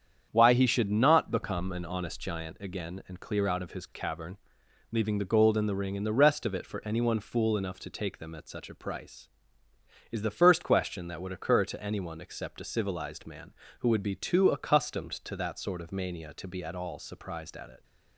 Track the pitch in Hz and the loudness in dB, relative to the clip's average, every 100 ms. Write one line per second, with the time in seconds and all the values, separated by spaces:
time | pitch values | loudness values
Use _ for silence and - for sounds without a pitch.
0 | _ _ _ 110 117 123 127 - 101 104 | _ _ _ 6 8 8 4 4 2 4
1 | 131 160 - 110 - 90 92 90 85 90 | 6 6 4 -2 0 -2 -2 -4 -4 -4
2 | 95 - - 82 82 80 98 92 82 95 | -4 -6 -6 -4 -6 -8 -8 -6 -6 -8
3 | - 90 - 104 101 90 90 95 - - | -10 -14 -2 0 2 0 -4 -8 -10 -8
4 | 87 80 82 92 _ _ _ _ _ 113 | -6 -4 -8 -12 _ _ _ _ _ 0
5 | 104 104 98 110 110 107 107 98 98 98 | 0 0 2 6 6 6 0 0 -2 -2
6 | 107 113 147 - 107 92 - 104 107 113 | 0 6 4 4 -4 -4 -6 -8 -2 0
7 | 120 110 - 120 113 107 92 - - - | 2 0 0 0 2 2 -2 -6 -12 -6
8 | 104 - 80 80 - 82 - 87 101 87 | -6 -6 -12 -12 -10 -12 -12 -10 -8 -8
9 | - - - _ _ _ _ _ _ - | -10 -20 -20 _ _ _ _ _ _ -20
10 | _ 110 107 - 175 170 - 104 - - | _ -4 -4 6 6 6 4 4 4 -8
11 | 87 85 92 92 - 117 98 - 104 104 | -8 -6 -6 -6 2 2 2 -4 -4 -4
12 | 87 80 87 - 90 - 90 117 101 87 | -4 -8 -12 -8 -8 -8 -6 -4 -2 -4
13 | 73 76 82 73 73 _ - - 120 110 | -6 -8 -12 -14 -16 _ -20 -2 2 2
14 | 98 95 - 180 185 143 - 151 - 98 | 0 -4 0 4 4 2 2 2 2 -6
15 | 82 - - 95 87 80 - 87 82 95 | -8 -12 -10 -4 -4 -4 -6 -6 -4 -4
16 | 92 87 78 - 92 90 82 90 90 78 | -4 -6 -10 -10 -8 -6 -6 -6 -6 -8
17 | - - - 82 78 - 58 60 _ _ | -12 -12 -8 -8 -10 -14 -14 -18 _ _
18 | _ | _